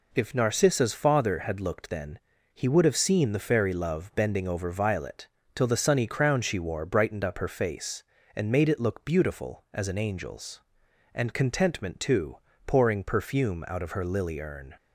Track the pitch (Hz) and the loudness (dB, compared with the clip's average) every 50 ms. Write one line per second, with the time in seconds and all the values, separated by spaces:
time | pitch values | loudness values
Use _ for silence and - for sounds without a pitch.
0 | _ _ _ 135 107 - - 127 117 107 - - 196 190 - - 131 110 - - | _ _ _ -4 -4 -2 0 0 0 2 4 4 4 4 4 4 0 0 0 2
1 | - 147 147 151 120 104 92 76 - - 98 98 98 90 - - - - 90 80 | 2 4 4 4 4 2 -2 -2 -2 -6 -6 -4 -4 -6 -6 -6 -8 -8 -8 -8
2 | 73 73 82 - _ _ _ _ _ _ _ - - 123 135 175 165 156 123 - | -8 -10 -14 -16 _ _ _ _ _ _ _ -4 -2 4 4 6 4 4 4 2
3 | - - 190 185 147 110 101 101 - - 123 113 101 95 90 87 85 85 78 78 | 2 2 4 4 4 2 0 -4 0 2 2 2 2 2 0 -2 -2 -2 -4 -4
4 | 92 101 _ - 107 107 101 95 92 92 87 85 90 87 87 101 101 107 104 85 | -8 -4 _ 0 0 2 0 -2 -2 -2 -4 -2 -4 -4 -2 0 0 0 0 0
5 | 71 60 - - - _ _ _ _ _ _ - 127 120 120 - - - 147 135 | -4 -8 -12 -16 -20 _ _ _ _ _ _ -2 0 2 2 2 2 2 2 2
6 | 120 - - - 147 147 143 127 113 - - 92 82 82 80 78 80 92 - 107 | 2 -2 0 0 2 2 2 2 0 -2 -4 -2 -2 -4 -4 -4 -4 0 2 2
7 | 107 - 107 101 98 92 - - 92 85 - - 101 87 76 - - - - - | 2 2 0 -4 -4 -4 -2 -4 -6 -6 -2 -4 -4 -4 -4 -8 -10 -10 -10 -12
8 | _ _ _ _ _ _ _ - 104 104 120 143 156 151 151 - 117 110 - - | _ _ _ _ _ _ _ -4 -2 2 4 4 4 4 2 2 0 -2 -2 -4
9 | _ 143 160 185 170 104 - - - 64 - - _ _ - - 101 98 92 101 | _ 2 2 4 4 2 0 -4 -10 -10 -10 -14 _ _ -6 -4 -4 -2 -2 -2
10 | 110 107 98 85 65 55 50 - - - - - _ _ _ _ _ _ _ _ | -2 -4 -4 -6 -8 -10 -12 -12 -14 -16 -16 -18 _ _ _ _ _ _ _ _
11 | _ _ _ - 120 117 - - 135 127 - - 185 185 151 - 107 90 - - | _ _ _ -4 -4 -4 0 0 0 0 2 2 0 0 0 -2 -8 -8 -6 -6
12 | - - 131 98 78 67 - - _ _ _ _ _ - - 135 123 113 107 101 | 0 2 2 2 2 -2 -10 -16 _ _ _ _ _ 2 4 4 4 4 2 -2
13 | 92 - - 104 - - - 139 135 107 90 85 - - 90 90 90 80 - 104 | -2 -2 -2 -2 -2 0 -2 0 0 0 -2 -4 -6 -6 -6 -6 -6 -6 -6 -4
14 | 90 87 92 101 92 85 80 71 76 76 71 69 67 67 69 _ _ _ | -4 -2 -2 -2 -2 -2 -4 -6 -8 -10 -10 -12 -14 -16 -20 _ _ _